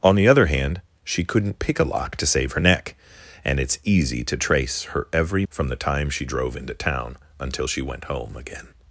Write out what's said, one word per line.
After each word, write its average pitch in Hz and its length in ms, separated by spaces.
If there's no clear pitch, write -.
On 95 120
the 101 120
other 131 200
hand 73 340
she - 200
couldn't 101 360
pick - 200
a - 40
lock 64 340
to - 80
save 67 280
her 78 80
neck, 87 360
and 65 160
it's 65 240
easy 65 400
to - 120
trace - 480
her - 280
every 85 360
from 76 200
the 62 80
time 73 340
she - 140
drove 64 320
into 64 180
town 62 420
until 67 280
she 67 160
went 65 220
home 60 320
again. 62 320